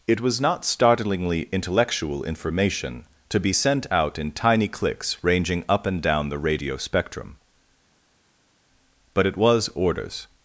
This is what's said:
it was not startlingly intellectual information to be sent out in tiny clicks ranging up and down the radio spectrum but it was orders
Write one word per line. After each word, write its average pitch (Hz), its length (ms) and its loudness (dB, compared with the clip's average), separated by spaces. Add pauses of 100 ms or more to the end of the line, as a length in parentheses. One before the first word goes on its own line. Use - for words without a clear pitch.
it 113 140 2
was 123 200 0
not 156 240 0
startlingly 98 840 2
intellectual 90 720 0
information 80 800 -4 (220)
to - 140 0
be 196 120 2
sent 139 380 0
out 80 280 0
in 76 140 -4
tiny 113 360 2
clicks - 560 -4
ranging 87 460 2
up 101 160 2
and 92 160 -2
down 76 260 2
the 71 100 -4
radio 71 380 -2
spectrum - 600 -4 (1700)
but 95 140 2
it 95 100 -2
was 113 380 4
orders 85 520 -2 (180)